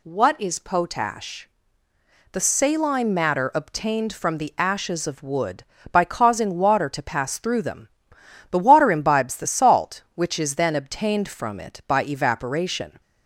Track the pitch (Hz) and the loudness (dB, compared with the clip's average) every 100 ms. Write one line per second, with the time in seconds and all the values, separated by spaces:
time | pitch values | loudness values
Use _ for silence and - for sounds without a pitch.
0 | 165 175 254 302 196 160 - 180 175 - | -10 2 2 2 -6 -6 -4 -2 -2 -4
1 | 104 104 - - - _ _ _ _ _ | -6 -6 -14 -16 -20 _ _ _ _ _
2 | _ _ _ 190 - - 277 311 302 269 | _ _ _ -4 -2 2 2 2 0 0
3 | 233 185 160 139 131 156 - - 220 220 | 0 0 0 0 -2 -4 -6 -8 -4 -2
4 | 220 - 175 160 151 - 180 196 - 165 | -4 -4 -4 -4 -6 -2 -2 -2 -4 -6
5 | 156 135 135 135 104 - _ _ - 175 | -6 -8 -6 -4 -4 -8 _ _ 2 2
6 | 175 - 240 226 208 175 196 214 147 - | 2 4 4 4 -2 2 2 4 0 -4
7 | - 156 135 - 226 240 143 82 110 _ | -6 -4 -4 -4 -2 -2 -2 -8 -16 _
8 | _ - - - - 180 196 302 202 156 | _ -20 -20 -20 -4 0 6 8 8 2
9 | 151 143 135 - 160 - 247 127 80 - | 4 2 2 -6 -6 2 4 4 0 -14
10 | _ - 170 - 151 143 170 151 139 - | _ -6 -4 -2 -4 0 0 -2 -6 -6
11 | 214 208 196 - 113 98 82 - - 135 | -2 -2 -4 -6 -8 -8 -14 -18 -2 -2
12 | 135 139 139 117 123 147 180 - 85 - | 0 0 0 0 -4 -4 -4 -6 -10 -14
13 | _ _ | _ _